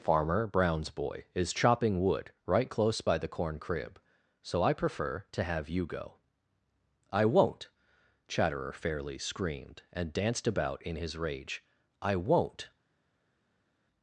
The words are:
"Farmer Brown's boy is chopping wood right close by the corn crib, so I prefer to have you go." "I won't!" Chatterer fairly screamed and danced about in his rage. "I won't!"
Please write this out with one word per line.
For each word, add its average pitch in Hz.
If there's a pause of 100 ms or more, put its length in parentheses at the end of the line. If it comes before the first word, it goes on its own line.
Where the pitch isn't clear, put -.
"Farmer 82
Brown's 85
boy - (100)
is 90
chopping 113
wood 90 (160)
right 110
close 110
by 85
the 80
corn 78
crib, 73 (420)
so 87
I 131
prefer 82
to 101
have 80
you 90
go." 69 (960)
"I 107
won't!" 123 (580)
Chatterer 71
fairly 71
screamed - (100)
and 87
danced 107
about 80
in 85
his 80
rage. 78 (380)
"I 98
won't!" 98 (1300)